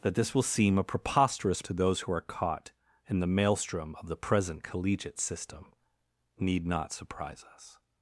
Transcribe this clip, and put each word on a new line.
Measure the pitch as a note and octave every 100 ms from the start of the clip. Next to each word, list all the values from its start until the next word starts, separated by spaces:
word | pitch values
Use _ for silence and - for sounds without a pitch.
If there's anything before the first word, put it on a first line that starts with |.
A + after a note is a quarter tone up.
That | G2+
this | F#2 A2+
will | C3+
seem | B2+ - G#2 G2
a |
preposterous | F#2 F#2 - C#3+ C3+ - G2+ F2
to | -
those | F2+ F#2 F#2
who | -
are | E2+
caught | - - F2 D#2 - _ _ _ -
in | F#2+
the | F2+
maelstrom | F#2+ G2+ G#2 - F2+ D#2 -
of | E2+
the | E2
present | - G#2 F2+ D#2
collegiate | - F#2 F#2 G2 - -
system | - E2+ - D2 - _ _ _ _ _ _ -
need | F#2 F#2 E2+
not | E2+ -
surprise | - - - D2 - -
us. | - - - _ _